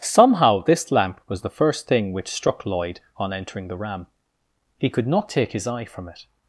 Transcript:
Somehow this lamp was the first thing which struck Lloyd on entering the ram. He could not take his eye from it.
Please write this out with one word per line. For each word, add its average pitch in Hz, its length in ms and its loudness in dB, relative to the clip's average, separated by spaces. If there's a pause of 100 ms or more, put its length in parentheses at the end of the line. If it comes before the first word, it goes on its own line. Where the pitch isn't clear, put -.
Somehow 165 600 6
this - 280 2
lamp 98 380 0
was 101 120 -6
the 98 80 -6
first - 380 -2
thing 107 240 0
which 92 160 -6
struck - 380 -4
Lloyd 87 340 -4 (180)
on 98 140 -6
entering 95 360 -10
the 90 100 -10
ram. 95 300 -10 (680)
He 135 120 -2
could 120 180 -2
not 185 220 0
take 127 220 -2
his 110 160 -6
eye 120 180 -6
from 92 240 -14
it. - 180 -20 (240)